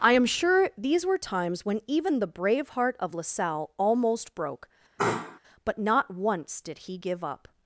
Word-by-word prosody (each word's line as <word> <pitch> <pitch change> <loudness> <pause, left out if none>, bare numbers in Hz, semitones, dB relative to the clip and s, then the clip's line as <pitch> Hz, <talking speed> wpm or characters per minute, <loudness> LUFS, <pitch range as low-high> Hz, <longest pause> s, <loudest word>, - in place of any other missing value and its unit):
I 230 +2 +9
am 250 0 +7
sure 365 +9 +4
these 300 - +1
were 380 0 +2
times 180 - -3
when 210 +1 -1
even 315 +4 +1
the 205 -5 0
brave 200 - 0
heart 250 0 0
of 180 -4 -4
La 170 - -5
Salle 155 -1 -2
almost 225 +3 +2
broke, - - -7 1.0
but - - -2
not 215 0 +3
once 185 -4 -2
did 160 -3 -12
he 185 0 -11
give 180 -1 -5
up. - - -7
215 Hz, 180 wpm, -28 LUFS, 180-255 Hz, 1.0 s, I